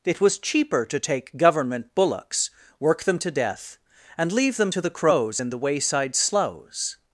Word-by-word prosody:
It 175 +1 -2
was 200 0 +4
cheaper 300 - +1
to 145 - -3
take 135 -3 -4
Government 140 -8 +3
bullocks, 190 0 +1 0.3
work 160 +3 +1
them 190 -3 +1
to 180 - -3
death, 170 - -4 0.4
and 165 +2 -1
leave 255 +2 +2
them 210 -4 +1
to 185 0 -2
the 175 - -2
crows 130 -7 +2
in 125 -1 -4
the 125 +1 -8
wayside 140 -2 0
sloughs. 395 - 0
165 Hz, 175 wpm, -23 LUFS, 140-200 Hz, 0.4 s, was